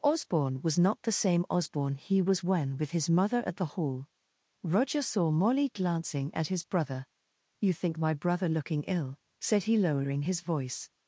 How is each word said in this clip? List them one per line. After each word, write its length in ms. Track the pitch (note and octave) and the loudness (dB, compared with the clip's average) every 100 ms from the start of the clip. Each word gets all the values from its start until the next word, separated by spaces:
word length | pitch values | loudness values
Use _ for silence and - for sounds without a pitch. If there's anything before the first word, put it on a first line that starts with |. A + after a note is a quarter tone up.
Osborne 600 | - D#4+ - E3 C#3 C3 | 2 0 0 0 0 0
was 160 | E3 D3+ | 0 4
not 240 | F3 - | 2 2
the 80 | - | -2
same 340 | - G3 F3 F3 | 0 2 2 2
Osborne 420 | F3+ E3+ D3+ C#3 | -2 -2 -2 -2
he 300 | C#3 - G3 | -4 0 2
was 200 | F3+ F#3+ | 2 0
when 320 | F3 F3+ C3+ | 0 0 0
with 140 | C3+ D3+ | -2 -2
his 180 | F3 D3+ | -2 2
mother 360 | E3+ G3+ A#3+ | 2 2 0
at 120 | - - | -2 -4
the 200 | D#3+ - | -4 -2
Hall. 300 | D3+ C3 C#3 _ _ _ _ _ | -2 -4 -10 _ _ _ _ _
Roger 400 | E3+ F3+ C4 D4 | -2 0 0 -2
saw 260 | C#4 G#3 E3 | -2 0 2
Molly 400 | D#3 G3+ C4+ C#4+ | 2 2 2 0
glancing 600 | - F3+ E3 - C#3+ C#3 | -2 -2 -2 -4 -4 -4
at 140 | - D#3+ | -4 -2
his 180 | F#3 | -4
brother. 400 | - F3+ D3+ C3 C3+ _ _ _ _ _ | -2 -2 -2 -6 -10 _ _ _ _ _
"You 120 | G3 | -2
think 280 | E3+ E3+ D#3+ | 0 -2 0
my 160 | D#3 | -2
brother 340 | D3 F3 F3 F3 | 0 0 0 0
looking 320 | D#3+ - D3+ | 0 0 -4
ill?" 340 | - F3+ C3 C3+ _ _ | -2 -2 -4 -8 _ _
said 240 | - G#3 | 0 0
he, 140 | G#3+ A3+ | 2 2
lowering 460 | F3+ C#3+ C#3 C#3 | 2 2 0 -2
his 180 | C#3+ F3+ | -2 -4
voice. 500 | - D#3 B2+ - - _ | -2 -2 -2 -8 -14 _